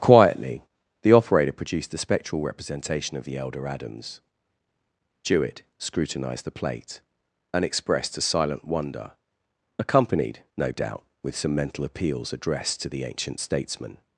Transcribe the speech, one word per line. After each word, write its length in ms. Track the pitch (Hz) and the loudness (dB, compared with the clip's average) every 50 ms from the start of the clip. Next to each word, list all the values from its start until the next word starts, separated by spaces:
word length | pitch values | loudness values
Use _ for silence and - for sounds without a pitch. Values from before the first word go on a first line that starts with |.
Quietly 600 | - - 123 117 101 87 - - 120 - 117 - - _ _ _ _ _ _ _ - | 10 12 12 12 12 8 6 0 -8 -8 -8 -10 -12 _ _ _ _ _ _ _ 6
the 100 | 104 113 | 8 8
operator 380 | 117 113 - 101 80 73 69 | 8 8 6 2 2 2 2
produced 400 | 69 - - - 90 80 - - | -2 -8 -8 -4 -4 -6 -4 -6
the 60 | - | -8
spectral 440 | 80 - - 101 - - - - 78 | -10 -2 -2 -2 -2 -2 -4 -4 -4
representation 760 | 76 69 - - - - 73 71 - - 78 76 - - 76 | -4 -4 -6 -8 -10 -10 -8 -8 -6 -4 -4 -4 -4 -6 -10
of 60 | 69 58 | -10 -10
the 140 | 67 65 | -8 -8
elder 300 | 67 67 65 65 69 67 | -8 -8 -8 -8 -8 -8
Adams. 520 | 69 69 64 64 57 55 57 57 - - - _ _ _ _ _ _ _ _ _ _ _ _ _ _ _ _ _ _ _ _ _ | -8 -8 -8 -10 -12 -12 -12 -14 -16 -18 -18 _ _ _ _ _ _ _ _ _ _ _ _ _ _ _ _ _ _ _ _ _
Jewett 380 | - 95 82 67 55 - - _ _ _ | 0 2 2 2 -2 -6 -14 _ _ _
scrutinized 680 | _ - - - 78 78 - - 71 65 64 62 - - | _ -12 -4 -2 -2 -2 -2 -4 -6 -6 -6 -8 -8 -10
the 80 | - | -12
plate, 500 | - - - 71 60 58 - - - - _ _ _ _ _ _ _ _ _ _ - | -10 -6 -6 -6 -6 -8 -12 -16 -20 -20 _ _ _ _ _ _ _ _ _ _ -2
and 100 | 90 90 | -2 -2
expressed 540 | 82 - - - - 85 67 - - - | -2 -4 -4 0 0 0 0 0 -6 -6
a 40 | 76 | -4
silent 440 | - - - 82 78 73 71 - - | -4 -2 0 0 0 0 -2 -6 -6
wonder, 460 | 78 82 80 73 71 65 62 53 - - _ _ _ _ _ _ _ _ _ _ _ _ | -4 -4 -4 -4 -4 -8 -10 -12 -14 -18 _ _ _ _ _ _ _ _ _ _ _ _
accompanied, 640 | - - - - 135 123 - 95 82 65 55 57 - _ _ _ | -6 -4 4 4 4 4 4 2 0 0 -2 -6 -12 _ _ _
no 140 | - 71 65 | -4 -4 -4
doubt, 320 | 62 58 55 53 55 - _ _ _ _ | -2 -4 -6 -6 -6 -10 _ _ _ _
with 140 | - 69 71 | -8 -8 -6
some 180 | - - 78 73 | -2 -2 0 0
mental 320 | 73 71 71 - - 71 | 0 -2 -2 -4 -6 -6
appeals 480 | 71 _ - 92 80 67 60 58 - - | -6 _ -2 -2 -2 -2 -4 -6 -8 -10
addressed 480 | - - 82 76 65 - - - - | -6 -2 -2 -2 -2 -4 -6 -6 -6
to 80 | - - | -8 -8
the 140 | - 67 64 | -6 -6 -8
ancient 380 | 62 - - - - - - | -6 -6 -8 -8 -6 -6 -8
statesman. 580 | - - 80 71 64 - - - 58 57 - _ _ _ _ | -4 -2 -2 -2 -2 -6 -10 -10 -10 -14 -14 _ _ _ _